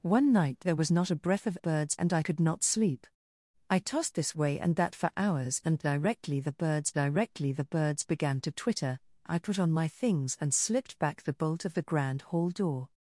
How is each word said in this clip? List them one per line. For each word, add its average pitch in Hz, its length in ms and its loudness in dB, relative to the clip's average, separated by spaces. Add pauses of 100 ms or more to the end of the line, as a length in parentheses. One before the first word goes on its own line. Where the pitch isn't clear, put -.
One 247 300 4
night 165 300 4
there 175 140 2
was 156 140 2
not 175 220 4
a 175 40 2
breath 180 300 0
of 185 140 -2
birds, 156 420 -2
and 175 160 0
I 160 80 2
could 156 220 -2
not 160 200 2
sleep. 202 460 0 (640)
I 185 100 2
tossed 311 360 -4
this - 200 -2
way 147 240 0
and 170 160 0
that 170 200 0
for - 200 -2
hours, 156 480 0
and 160 160 2
directly 147 640 0
the 143 100 -4
birds 151 400 -2
directly 143 640 0
the 143 100 -4
birds 151 400 -2
began 143 380 -2
to 151 100 -6
twitter, 135 480 -4 (260)
I 170 140 -2
put 196 180 -2
on 170 140 2
my 160 160 0
things 156 540 -2
and 147 120 0
slipped - 460 -2
back 143 240 -2
the 151 80 -2
bolt 160 320 -2
of 175 100 -4
the 170 80 0
grand 139 420 -2
hall 170 260 0
door. 151 400 -2 (200)